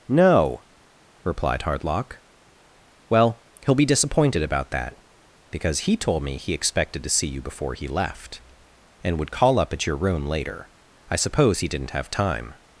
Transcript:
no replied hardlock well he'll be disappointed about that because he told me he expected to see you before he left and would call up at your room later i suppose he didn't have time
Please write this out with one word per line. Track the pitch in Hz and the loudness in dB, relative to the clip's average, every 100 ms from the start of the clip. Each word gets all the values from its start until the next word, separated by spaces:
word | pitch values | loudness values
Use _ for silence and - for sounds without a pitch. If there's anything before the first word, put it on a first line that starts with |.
| - | 2
no | 143 185 143 73 60 _ _ _ _ _ _ | 6 6 6 4 -2 _ _ _ _ _ _
replied | 90 78 73 64 | -6 -2 -2 -2
hardlock | - 69 80 85 135 - _ _ _ _ _ _ _ _ _ | -2 -4 -2 -4 -6 -16 _ _ _ _ _ _ _ _ _
well | 113 117 113 _ - | 4 4 2 _ -4
he'll | - | 0
be | 135 | 4
disappointed | 147 139 143 - 147 85 | 4 4 2 2 2 2
about | 76 69 67 | 0 -2 -2
that | 69 62 - _ _ _ _ _ | -6 -6 -12 _ _ _ _ _
because | - 90 73 | -4 -2 -2
he | - | 0
told | 220 - 80 | 0 0 -2
me | 71 67 | -2 -6
he | - | -4
expected | 78 - - 78 73 | -2 0 0 -2 -4
to | 71 | -2
see | - 78 | -2 -2
you | 67 | -6
before | 65 - 69 | -10 -8 -8
he | 62 71 | -6 -6
left | 78 95 - - - - - _ _ _ _ | -4 -4 -6 -16 -18 -20 -20 _ _ _ _
and | - 82 | -4 -2
would | 76 | -4
call | - 127 123 | 2 4 4
up | 80 | 0
at | - | -4
your | - 71 | -4 -2
room | 95 85 | -2 -2
later | 71 78 - 92 - _ _ _ - | -2 -4 -6 -10 -16 _ _ _ -6
i | 90 | -4
suppose | - - 135 90 | -2 2 2 2
he | 82 | -4
didn't | 76 65 | -4 -6
have | 69 - | -6 -6
time | - 98 60 58 - _ _ | -2 -2 -2 -8 -18 _ _